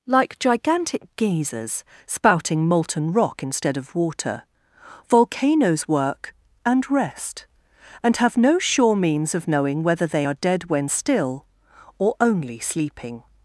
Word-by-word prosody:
Like 260 Hz, +1 st, +2 dB
gigantic 275 Hz, -, 0 dB
geysers 150 Hz, -, -3 dB, 0.2 s
spouting 160 Hz, -1 st, +2 dB
molten 165 Hz, -1 st, 0 dB
rock 215 Hz, -9 st, 0 dB
instead 135 Hz, +1 st, -2 dB
of 135 Hz, 0 st, -9 dB
water, 170 Hz, -2 st, -3 dB, 0.7 s
volcanoes 240 Hz, -, +3 dB
work 140 Hz, -2 st, -2 dB, 0.3 s
and 260 Hz, +3 st, +1 dB
rest, 280 Hz, -1 st, -3 dB, 0.6 s
and 235 Hz, 0 st, +3 dB
have 240 Hz, +1 st, +1 dB
no 280 Hz, +8 st, +5 dB
sure 235 Hz, -, +3 dB
means 155 Hz, -4 st, 0 dB
of 175 Hz, -3 st, -4 dB
knowing 145 Hz, 0 st, 0 dB
whether 170 Hz, 0 st, +1 dB
they 150 Hz, -3 st, -1 dB
are 140 Hz, 0 st, -1 dB
dead 180 Hz, +2 st, -2 dB
when 140 Hz, -2 st, 0 dB
still, 140 Hz, -, -1 dB, 0.5 s
or 210 Hz, +4 st, +1 dB
only 165 Hz, -, 0 dB
sleeping. 120 Hz, -6 st, -5 dB
170 Hz, 130 wpm, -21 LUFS, 145-235 Hz, 0.7 s, no